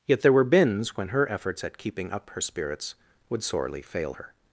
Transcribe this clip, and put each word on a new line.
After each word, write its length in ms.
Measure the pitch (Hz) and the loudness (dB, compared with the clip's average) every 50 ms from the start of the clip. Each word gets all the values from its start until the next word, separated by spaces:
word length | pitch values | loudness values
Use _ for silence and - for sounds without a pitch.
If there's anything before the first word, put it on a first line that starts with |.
| _ | _
Yet 140 | - 139 - | 2 0 4
there 120 | - 139 131 | 6 6 6
were 100 | 135 131 | 6 6
bins 540 | 123 160 185 180 120 101 101 113 - - | 6 6 6 6 4 2 0 -4 -4 -6
when 120 | - 98 92 | -8 -8 -4
her 200 | 107 139 143 - | -2 -2 -2 -2
efforts 320 | 104 95 - 95 90 - - | -4 -6 -6 -6 -6 -6 -8
at 140 | 85 - | -10 -10
keeping 340 | - - 110 - 95 90 90 | -8 -10 -8 -6 -6 -8 -8
up 200 | 98 104 _ - | -8 -10 _ -10
her 100 | - - | -8 -8
spirits 540 | - - _ 87 78 71 76 - - - - _ _ _ _ _ _ _ | -8 -6 _ -6 -6 -6 -6 -8 -10 -14 -14 _ _ _ _ _ _ _
would 160 | 120 113 - | -8 -6 -6
sorely 380 | - - 82 65 67 69 71 | -4 -4 -4 -4 -4 -8 -10
fail 320 | 71 - - 90 78 71 | -12 -8 -6 -6 -6 -6
her. 240 | 62 - - - _ _ _ _ | -8 -12 -16 -20 _ _ _ _